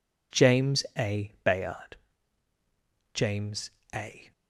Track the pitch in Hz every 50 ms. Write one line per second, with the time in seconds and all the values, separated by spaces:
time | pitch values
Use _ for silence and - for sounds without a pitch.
0 | _ _ _ _ _ _ - - 135 127 127 127 131 139 139 135 - - _ -
1 | 120 101 104 104 101 101 - _ _ 98 92 92 90 85 - - - - - -
2 | _ _ _ _ _ _ _ _ _ _ _ _ _ _ _ _ _ _ _ _
3 | _ _ _ - 131 104 104 104 104 104 104 - - - _ _ _ _ - 110
4 | 104 107 - - - - _ _ _